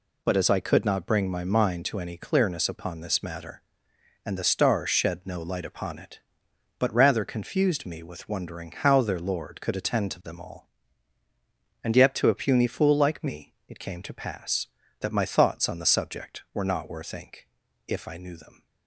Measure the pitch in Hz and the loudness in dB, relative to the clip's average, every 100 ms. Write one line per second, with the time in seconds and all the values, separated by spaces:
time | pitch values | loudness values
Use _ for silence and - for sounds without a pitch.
0 | _ _ - 98 - 98 - 127 104 95 | _ _ 2 2 4 2 4 2 4 -2
1 | - 107 95 90 90 110 101 87 - 101 | 0 0 2 -2 0 2 2 0 -6 -6
2 | 87 87 - 147 104 85 - - 92 82 | -8 -10 0 2 2 0 -4 -4 -8 -8
3 | 82 - 90 82 85 - _ _ _ _ | -4 -4 -4 -8 -10 -16 _ _ _ _
4 | _ _ 117 95 90 - 139 95 80 - | _ _ -6 -2 -2 2 4 4 0 0
5 | 101 87 92 90 82 90 85 - 92 80 | 0 -2 -6 -6 -4 -6 -6 -8 -8 -8
6 | - - _ _ _ _ _ _ 123 113 | -14 -20 _ _ _ _ _ _ 0 6
7 | 139 113 101 113 - 185 190 156 95 82 | 6 4 -2 -6 -2 0 2 0 -6 -8
8 | 85 87 - 101 87 85 85 - 143 139 | -10 -14 -6 -4 -4 -8 -10 0 4 6
9 | 110 90 90 90 78 - - 95 - 117 | 4 0 0 -2 -4 -6 -4 -2 0 0
10 | 101 - 87 85 87 85 _ _ _ _ | 0 -4 -12 -12 -12 -14 _ _ _ _
11 | _ _ _ _ _ _ _ _ 117 117 | _ _ _ _ _ _ _ _ 2 6
12 | 135 - 120 101 - 127 120 - 147 147 | 6 6 2 2 2 4 2 2 4 4
13 | 147 156 147 131 - _ _ 113 - 87 | 2 0 -8 -8 -16 _ _ -10 -6 -6
14 | - - 98 76 - - - _ _ _ | -8 -8 -8 -8 -6 -6 -6 _ _ _
15 | 110 107 92 - 131 - - 85 85 - | -2 0 2 4 4 4 -4 -2 0 0
16 | 80 - - - _ 107 95 87 80 80 | -2 -10 -10 -14 _ -4 0 -2 -4 -10
17 | - 87 80 - _ _ _ _ - 98 | -10 -12 -14 -20 _ _ _ _ -6 -6
18 | - 82 90 85 - - _ _ | -6 -10 -12 -12 -16 -20 _ _